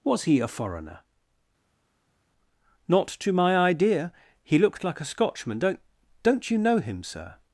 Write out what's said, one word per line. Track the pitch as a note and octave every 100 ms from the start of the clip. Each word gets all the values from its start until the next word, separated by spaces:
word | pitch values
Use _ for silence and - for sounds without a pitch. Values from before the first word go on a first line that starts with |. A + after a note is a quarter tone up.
"Was | C#4 A#3+
he | - C#3
a | A#2
foreigner?" | - G#2+ E2+ D#2 - _ _ _ _ _ _ _ _ _ _ _ _ _ _ _ _ _ _ -
"Not | F3+ -
to | - G3+
my | F#3 F3+
idea. | F#3 F3+ D#3+ G3+ F3 E3+ _ _ _
He | - -
looked | G#3 -
like | F#3 -
a | D3
Scotchman. | - A3+ - - A2
Don't | F#3+ F3+ _ _ _ _
Don't | A3+ B3+ -
you | A3+
know | A3 A#3
him, | A2 F#2
sir?" | - E2 F2 - _